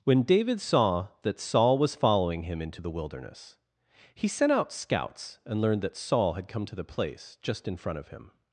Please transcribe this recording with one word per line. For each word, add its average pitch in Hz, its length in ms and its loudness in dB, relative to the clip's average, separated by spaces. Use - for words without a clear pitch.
When 131 200 4
David 214 360 2
saw 98 500 2
that 104 180 -4
Saul 123 380 4
was 143 180 0
following 90 480 2
him 82 160 -6
into 82 220 -8
the 85 120 -6
wilderness, 76 640 -10
he 214 140 -4
sent 294 240 2
out 226 180 0
scouts - 720 -6
and 107 160 -4
learned 107 200 2
that 92 160 -6
Saul 101 380 0
had 92 120 -8
come 107 200 -8
to - 80 -14
the 92 100 -8
place - 580 -8
just - 240 -6
in 95 80 -6
front 85 240 -6
of 71 80 -14
him. - 240 -18